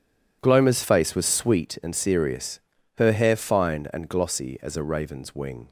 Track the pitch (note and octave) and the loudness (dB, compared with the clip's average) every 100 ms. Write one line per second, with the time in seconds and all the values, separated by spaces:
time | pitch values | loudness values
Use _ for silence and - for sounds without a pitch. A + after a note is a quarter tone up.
0 | _ _ _ _ C3 C3 C3+ A#2+ - F#2+ | _ _ _ _ 4 6 6 2 4 4
1 | D#2+ F#2 - - - F2 - - E2 E2 | 4 -2 -2 0 2 0 0 -10 -8 -4
2 | G2 F2+ D2 B1+ - - _ _ _ - | 0 0 0 -4 -10 -12 _ _ _ 2
3 | A2+ G#2 A2+ A2+ - G2+ F2 D2+ D2 D#2+ | 2 4 2 0 0 0 0 -2 -6 -10
4 | E2+ F2+ F2+ - B1+ C2 D2 D#2+ D2+ D#2 | -4 -2 -2 -4 -8 -10 -8 -6 -4 -4
5 | D2+ C#2 B1+ C#2 C2+ B1 A#1 | -6 -10 -12 -10 -8 -10 -14